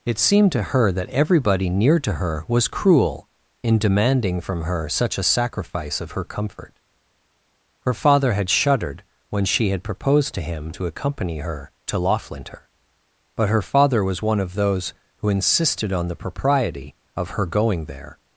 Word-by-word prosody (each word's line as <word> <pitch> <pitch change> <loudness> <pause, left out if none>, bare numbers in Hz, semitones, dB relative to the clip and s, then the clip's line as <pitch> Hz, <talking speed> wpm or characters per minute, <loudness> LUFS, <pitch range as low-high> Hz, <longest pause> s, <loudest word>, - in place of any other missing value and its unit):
It 120 -3 -2
seemed 205 - +5
to - - 0
her 120 -7 +2
that 90 0 -4
everybody 125 - +2
near 115 - +4
to 115 -9 -2
her 80 -4 -4
was 120 -1 +3
cruel 175 - +2 0.3
in 115 -2 +3
demanding 105 -2 +1
from 85 -2 -5
her 80 -2 -3
such - - 0
a - - -3
sacrifice 95 -10 -1
of - - -9
her - - -4
comfort. 105 0 -8 1.1
Her 125 - 0
father 140 0 +3
had 100 -2 -2
shuddered 135 - +1 0.3
when 100 -1 -1
she 100 +2 +2
had 95 -1 -3
proposed 135 +7 +1
to 95 - -4
him 80 -1 -7
to 90 +2 -6
accompany 90 - -4
her 75 -2 -8
to - - -2
Loughlinter; - - -4 0.7
but 110 -2 0
her 110 0 +2
father 135 -3 +3
was 95 -2 -3
one 110 0 +1
of 95 -2 -4
those 100 -3 -1 0.2
who 105 - -3
insisted 105 - +2
on 90 -2 -1
the 85 -1 -6
propriety 115 - -2 0.2
of - - -4
her 100 - -2
going 100 -3 0
there. 70 +2 -14
100 Hz, 170 wpm, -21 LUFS, 90-125 Hz, 1.1 s, seemed